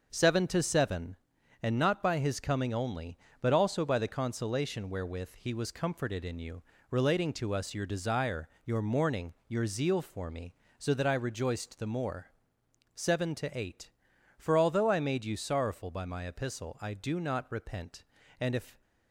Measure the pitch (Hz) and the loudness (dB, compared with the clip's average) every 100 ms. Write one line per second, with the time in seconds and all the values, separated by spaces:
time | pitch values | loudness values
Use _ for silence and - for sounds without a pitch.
0 | _ - 165 170 180 185 - 160 139 90 | _ 6 6 6 2 2 4 4 4 0
1 | 87 95 _ _ _ - 113 117 175 208 | -6 -12 _ _ _ -4 0 4 2 2
2 | 185 165 143 127 - 135 127 113 127 85 | 0 2 0 0 -2 0 0 0 -2 -4
3 | 85 - - - 127 147 196 - 147 123 | -8 -12 -20 -2 4 6 4 2 2 2
4 | 110 - 127 - 113 127 143 117 95 95 | 2 -2 -4 -2 -2 -2 -2 -4 -4 -4
5 | 90 92 92 - 123 113 113 - 170 175 | -4 -4 -6 -6 -6 -4 -4 -4 -4 -2
6 | 123 95 87 85 82 85 _ _ _ 127 | -4 -4 -4 -6 -8 -10 _ _ _ 2
7 | 135 180 170 - 110 98 - 104 95 98 | 2 2 0 -2 -2 -2 -2 -6 -4 -2
8 | 101 117 131 82 78 _ - 113 107 127 | 0 0 0 -4 -8 _ -4 -2 2 2
9 | 160 107 85 - _ 113 113 101 156 185 | 2 0 -6 -12 _ -2 0 0 0 0
10 | - 101 85 82 85 _ _ _ - 135 | -2 -8 -8 -8 -12 _ _ _ 0 2
11 | 139 135 120 110 127 113 - - 110 120 | 4 2 0 0 0 0 -4 -6 -4 -2
12 | 117 87 - _ _ _ _ _ _ - | -2 -6 -12 _ _ _ _ _ _ -6
13 | - 170 170 151 143 127 95 - - _ | 0 2 0 -2 -4 -4 -6 -8 -20 _
14 | _ _ _ - - 160 165 180 220 185 | _ _ _ -8 4 6 6 4 4 4
15 | 143 131 110 107 - 139 123 - 92 90 | 2 0 -2 -4 0 0 0 -2 -6 -6
16 | 90 90 90 - 131 - 85 - 104 101 | -4 -4 -6 -6 -6 -6 -10 -8 -8 -6
17 | 131 170 160 127 - 113 - 101 87 - | -4 -2 0 -2 -2 -8 -6 -8 -8 -14
18 | _ _ - - 127 123 - - _ _ | _ _ -20 -4 0 0 -4 -20 _ _
19 | _ | _